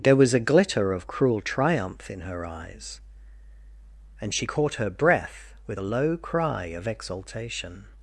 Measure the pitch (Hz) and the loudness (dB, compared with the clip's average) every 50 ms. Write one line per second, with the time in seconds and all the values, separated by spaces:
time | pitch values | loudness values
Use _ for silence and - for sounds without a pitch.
0 | - 131 135 135 139 120 123 123 113 120 135 175 196 - - 120 101 95 95 90 | 8 8 8 8 8 8 6 2 2 6 6 6 6 4 2 0 2 2 0 -2
1 | - - - - 139 127 117 104 - - - - 135 160 175 127 92 92 - - | -4 -8 0 2 2 4 4 2 -2 -4 0 2 2 2 2 2 0 -4 -8 -12
2 | - - 107 92 82 92 90 87 85 85 82 - - 92 92 - - - - - | -12 -12 -12 -10 -8 -8 -6 -6 -6 -8 -8 -10 -12 -14 -14 -16 -16 -16 -16 -18
3 | - - - - - - - - - - - - - - - - - - - - | -20 -20 -20 -20 -20 -20 -20 -20 -20 -20 -20 -20 -20 -20 -20 -20 -20 -20 -20 -20
4 | - - - - 107 104 - - 123 - - 151 147 147 - - 113 98 90 - | -20 -20 -14 -8 -8 -4 -4 -4 -4 -2 -2 0 -2 -2 -2 -2 -4 -4 0 2
5 | 143 170 170 107 82 - - - - - - - - - 107 98 95 98 113 123 | 4 4 4 4 0 -6 -14 -18 -20 -20 -20 -16 -10 -8 -6 -4 -4 -2 0 0
6 | 143 160 165 165 - - - 170 165 151 120 101 90 85 82 85 92 113 110 - | 0 0 -2 -4 -6 -4 -2 -2 0 -2 -2 -4 -6 -8 -10 -6 -6 -6 -6 -6
7 | - - 92 95 95 - - 113 117 117 - - - 87 90 95 104 - - - | -8 -10 -10 -10 -10 -10 -10 -10 -10 -8 -8 -10 -10 -10 -14 -16 -18 -20 -20 -20